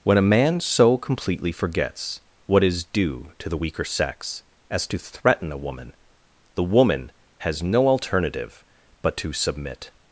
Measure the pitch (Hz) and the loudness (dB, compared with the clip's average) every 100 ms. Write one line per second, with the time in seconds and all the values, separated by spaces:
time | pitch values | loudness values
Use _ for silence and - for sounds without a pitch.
0 | 101 101 98 107 143 175 - - 117 123 | 6 4 6 4 4 0 -2 4 6 4
1 | - 127 - 87 87 - 90 80 65 - | -2 -4 -2 -4 -4 -4 -4 -2 -4 -6
2 | - - _ _ - 98 95 87 - 107 | -12 -12 _ _ 2 4 4 0 -4 -2
3 | 87 64 78 - 98 82 82 - - - | -2 -4 -14 -12 -8 -4 -6 -6 -6 -4
4 | 71 - - - _ _ _ 101 - - | -4 -4 -14 -14 _ _ _ -6 -4 -6
5 | - - 123 123 82 71 71 64 62 _ | -8 0 0 0 -4 -6 -8 -10 -16 _
6 | _ _ _ _ _ - 90 110 123 67 | _ _ _ _ _ -4 2 6 4 2
7 | 64 _ _ _ 85 78 87 113 135 131 | -6 _ _ _ -6 -4 0 2 2 0
8 | - 95 80 67 57 - _ _ _ _ | 0 0 0 -4 -10 -14 _ _ _ _
9 | 82 - 82 76 - 71 69 64 - _ | -4 -2 -8 -4 -4 -4 -10 -12 -18 _
10 | _ | _